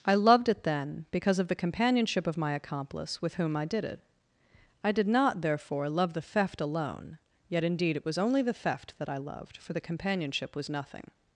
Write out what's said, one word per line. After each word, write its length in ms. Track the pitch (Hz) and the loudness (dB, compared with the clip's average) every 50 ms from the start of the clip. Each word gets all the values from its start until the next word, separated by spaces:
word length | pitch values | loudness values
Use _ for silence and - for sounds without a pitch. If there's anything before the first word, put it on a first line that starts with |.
| _ | _
I 100 | 196 196 | 4 2
loved 340 | 208 202 220 240 240 240 233 | 6 8 8 8 8 8 2
it 140 | 202 - - | 0 0 0
then 420 | 160 151 143 139 147 151 165 160 _ | -2 -2 -2 -2 -4 -8 -10 -8 _
because 280 | - 180 - 202 190 185 | -4 0 2 2 2 2
of 80 | 185 | 2
the 80 | 175 180 | 0 0
companionship 720 | - - 175 - - 233 247 254 247 226 - - 185 165 | 0 0 -2 0 2 2 4 4 4 2 2 0 -2 -2
of 100 | 170 156 | -2 -2
my 160 | 165 156 147 147 | -2 -2 -2 -2
accomplice 680 | 143 - - 151 139 139 - - 156 151 - - - | -4 -4 -6 -6 -6 -6 -6 -8 -8 -8 -8 -8 -4
with 140 | - 165 - | -4 -4 -2
whom 200 | - 170 156 151 | 0 -2 0 0
I 100 | 147 151 | -2 -2
did 200 | 160 - 220 165 | -2 -2 -2 -2
it. 140 | - - - _ _ _ _ _ _ _ _ _ _ - - - _ _ _ - | -4 -8 -10 _ _ _ _ _ _ _ _ _ _ -20 -20 -20 _ _ _ -2
I 80 | 208 | 0
did 160 | 208 220 208 | 2 2 2
not, 340 | 196 226 254 277 262 - 185 | 4 4 4 4 2 0 0
therefore, 480 | 160 156 151 147 - - 147 139 143 147 | 0 0 0 -2 -2 -4 -4 -2 -2 0
love 240 | 151 170 185 170 160 | 0 0 0 0 -2
the 80 | 165 | -8
theft 380 | 151 - - 208 196 185 - - | -10 -2 0 0 0 0 -2 -4
alone 580 | 160 147 147 165 151 127 80 - - 156 160 - _ _ _ _ _ _ | -4 -2 -2 -2 -2 -4 -6 -8 -12 -14 -16 -18 _ _ _ _ _ _
yet, 120 | 170 170 160 | -2 0 2
indeed, 320 | 170 175 160 180 165 151 | 0 0 2 2 0 0
it 80 | 143 - | 0 -2
was 120 | 160 151 | -2 -2
only 240 | 175 196 233 262 277 | 0 0 2 2 2
the 120 | 262 240 226 | 2 0 -2
theft 400 | - - 165 - 139 - - - | -2 -2 -4 -4 -2 -8 -18 -10
that 120 | _ 151 143 | _ -6 -6
I 80 | 139 | -6
loved, 400 | 139 139 147 - - - - - | -6 -6 -8 -10 -10 -12 -14 -16
for 160 | - - - 170 | -20 -12 -6 -6
the 80 | 170 | -6
companionship 760 | - - 170 151 - 196 196 185 156 139 135 - 139 - - | -4 -4 -6 -4 -2 -2 0 0 -2 -2 -2 -4 -6 -4 -6
was 140 | 147 143 - | -6 -6 -4
nothing. 420 | 147 147 139 - - - - - _ _ _ _ _ | -4 -6 -6 -8 -14 -18 -18 -20 _ _ _ _ _